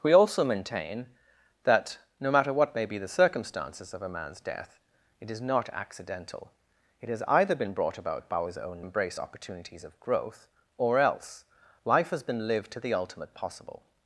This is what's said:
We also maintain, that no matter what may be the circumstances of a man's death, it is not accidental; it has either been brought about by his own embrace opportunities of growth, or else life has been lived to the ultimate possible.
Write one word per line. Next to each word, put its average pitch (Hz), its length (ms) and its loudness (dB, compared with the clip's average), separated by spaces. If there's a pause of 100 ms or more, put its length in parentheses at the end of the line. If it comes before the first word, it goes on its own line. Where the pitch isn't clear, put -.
We 151 100 6
also 196 300 8
maintain, 104 640 -2 (560)
that - 360 4 (200)
no 135 120 0
matter 139 220 4
what 143 220 2
may 113 100 -2
be 104 120 -8
the 98 100 -6
circumstances 98 880 0
of 92 80 -10
a 95 80 -8
man's 80 320 -8
death, - 380 -10 (400)
it 107 100 -12
is 110 120 -8
not 127 280 0
accidental; - 800 -10 (500)
it 113 80 -10
has 113 180 -2
either 190 260 6
been 107 200 -2
brought 85 260 0
about 73 280 -6
by 85 200 -2
his 87 100 -8
own 87 240 -10
embrace 92 400 -4
opportunities 87 640 -12
of - 160 -18
growth, - 480 -2 (320)
or 120 220 2
else - 440 0 (400)
life 151 260 4
has 151 120 -4
been 113 240 -4
lived 110 240 0
to 120 100 -10
the 120 140 0
ultimate 90 400 -4
possible. - 480 -10 (240)